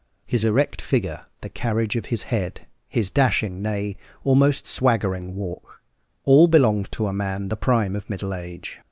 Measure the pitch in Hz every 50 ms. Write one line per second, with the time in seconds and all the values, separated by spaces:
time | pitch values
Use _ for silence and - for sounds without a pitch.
0 | _ _ _ _ _ - 131 113 107 110 104 127 147 - - - - - 139 120
1 | 92 85 78 - - _ _ _ - 101 _ - - 117 107 113 113 107 - 117
2 | 104 - 120 107 - - 127 107 92 82 - - - - _ _ _ _ - 123
3 | 104 - _ 139 135 113 - - 110 98 92 92 101 107 107 101 101 104 101 -
4 | - - - _ - 139 131 139 139 147 139 - - - - - 123 127 117 104
5 | 107 98 92 90 90 90 92 98 101 87 85 - _ - - _ _ _ _ _
6 | _ _ _ _ _ 135 135 147 170 170 165 156 131 110 107 104 98 - - -
7 | 110 101 98 98 101 98 95 98 98 95 107 - - 135 123 117 107 95 95 104
8 | - - 104 92 101 98 95 90 87 87 87 85 90 - - - _ _